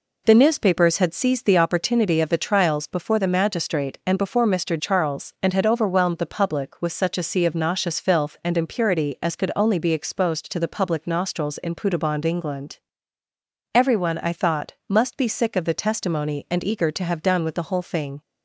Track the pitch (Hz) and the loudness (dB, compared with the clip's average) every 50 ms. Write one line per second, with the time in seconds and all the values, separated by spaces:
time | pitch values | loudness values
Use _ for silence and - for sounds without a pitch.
0 | _ _ _ _ _ - 220 226 262 311 302 - - 202 170 - 170 170 - - | _ _ _ _ _ 6 8 8 8 6 4 2 0 0 4 4 2 2 4 2
1 | 190 170 - - - 254 254 233 - - 185 175 165 - - 170 - - 240 240 | 0 -2 0 -2 0 0 0 2 2 2 4 4 4 2 0 -2 0 0 0 0
2 | 220 180 170 160 160 151 175 165 - - 214 202 185 160 151 151 - - - 175 | 2 2 2 0 2 0 0 -2 0 0 2 2 2 2 0 -2 -4 -4 -6 -8
3 | - - 220 214 202 180 180 180 196 208 - 170 - - - 147 139 135 - _ | -2 0 0 0 2 0 2 2 0 0 -2 -4 -4 -2 -2 -2 -2 -4 -6 _
4 | _ - 190 185 202 - - 247 240 214 190 180 - - 175 156 - - 196 185 | _ -2 0 0 0 0 2 2 2 2 2 0 0 -2 -4 -4 -2 0 0 2
5 | 160 147 143 143 - - _ _ - 185 170 190 190 214 233 233 226 190 180 190 | 2 0 -2 -6 -10 -14 _ _ -2 0 0 2 2 2 2 2 0 2 2 2
6 | 180 180 170 - 170 - - - 202 185 156 143 139 - - _ - 170 - - | 2 2 0 -2 -4 -6 0 -2 -2 0 0 -4 -4 -6 -6 _ -6 -6 -2 -2
7 | 190 175 - - 165 - - 190 175 165 156 165 160 160 - - - 175 156 - | -2 -2 -2 -4 -6 -2 0 0 0 2 0 0 -2 0 -2 -2 -4 -4 -6 -2
8 | - - 180 160 147 147 - _ - 175 170 170 165 - - - 233 214 185 160 | 0 2 2 2 2 -2 -6 _ -4 -2 0 0 -2 -2 -2 0 0 2 2 0
9 | 151 147 - _ - 170 - - 202 175 - - 208 226 208 170 156 170 160 156 | 0 -2 -2 _ -4 -4 -2 -2 -4 -2 0 0 2 2 2 0 0 0 0 -2
10 | - - - - 185 175 160 - - - - 170 165 165 - - 196 175 170 156 | -4 -8 -2 -2 0 0 0 -4 -6 -8 -4 -4 -4 -4 -2 -4 -2 -2 -2 -4
11 | _ 175 170 170 190 - - - 151 147 147 - - 170 170 - - 196 185 151 | _ -2 -2 -2 -2 -4 -4 -4 -4 -4 -4 -6 -6 -6 -6 -2 -2 -2 0 0
12 | 160 151 151 151 147 165 170 175 165 151 139 139 139 - - _ _ _ _ _ | 0 -2 -2 0 -2 -2 -2 -2 -4 -4 -6 -6 -8 -12 -14 _ _ _ _ _
13 | _ _ _ _ _ _ _ _ _ _ _ _ _ _ - 240 254 262 240 196 | _ _ _ _ _ _ _ _ _ _ _ _ _ _ 2 2 4 4 2 2
14 | 180 170 165 165 - 170 175 _ - 175 160 151 - - _ _ _ _ 196 214 | 0 -2 -2 -2 -2 -4 -2 _ 0 0 0 0 -4 -8 _ _ _ _ 2 2
15 | 247 - _ - 262 220 - - 233 226 - 185 165 165 160 - - 208 220 - | 2 0 _ -4 -2 -2 0 -2 -2 0 0 -2 -2 0 -4 -2 -2 -4 -4 -2
16 | - 185 165 151 147 151 147 143 - _ 180 180 - 175 160 - 175 156 156 - | -2 -2 -2 0 -2 -2 -4 -6 -4 _ -4 -2 -2 -4 -2 0 -2 -2 0 -2
17 | 185 170 175 156 - 185 185 180 160 160 156 175 160 - 190 180 175 - - 160 | -2 -2 -4 0 0 0 0 2 -2 -2 -4 -6 -4 -2 -4 -4 -4 -4 -6 -4
18 | 147 139 139 147 _ _ _ _ | -4 -6 -10 -12 _ _ _ _